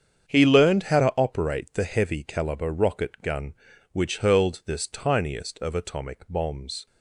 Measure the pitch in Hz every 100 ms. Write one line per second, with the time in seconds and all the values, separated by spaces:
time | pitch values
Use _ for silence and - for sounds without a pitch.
0 | _ _ _ 139 139 135 156 190 - 151
1 | 131 - 127 - 78 69 - - 92 117
2 | 95 78 71 - 78 71 82 80 101 -
3 | 80 - 85 71 69 - _ _ _ -
4 | 87 - 104 98 92 85 - 73 - -
5 | 143 131 80 62 - - 80 85 - 73
6 | 67 65 - 87 80 69 67 - - _